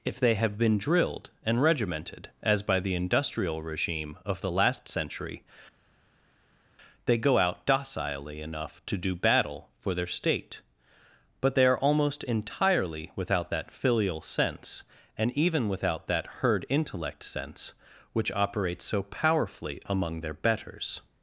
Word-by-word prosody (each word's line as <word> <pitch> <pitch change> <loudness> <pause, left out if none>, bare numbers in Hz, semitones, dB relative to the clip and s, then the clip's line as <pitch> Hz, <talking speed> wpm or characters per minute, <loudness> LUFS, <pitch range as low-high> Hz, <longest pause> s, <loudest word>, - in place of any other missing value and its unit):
If - - -4
they 120 -3 +5
have 110 -1 0
been 110 -2 +4
drilled 170 - +1
and 115 +3 +2
regimented, 110 - 0
as 105 -1 +3
by 95 -2 +3
the 95 0 -1
industrial 90 - 0
regime 80 -1 -3
of - - -3
the - - -2
last - - +2
century, - - -4 1.6
they 120 - +4
go 130 +3 +4
out 90 0 +2
docilely 75 - -1
enough 75 -1 -8
to - - -1
do 90 0 -2
battle 85 - +2
for 95 - -1
their 90 0 -2
State, - - -1 0.8
but 135 0 +2
they 130 - +7
are 130 0 +6
almost 145 +1 +2
entirely 105 - 0
without 90 -2 0
that 80 - -3
filial 105 -10 +1
sense - - -1 0.3
and 110 +3 +1
even 150 -3 +2
without 95 -2 -2
that - - 0 0.2
herd - - +3
intellect 135 - -2
sense - - -4 0.4
which 110 - +1
operates 100 -3 -1
so 100 - +1
powerfully 100 - 0
among 85 -5 -1
their 80 -1 -5
"betters." 110 +6 -1
100 Hz, 140 wpm, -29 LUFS, 85-130 Hz, 1.6 s, they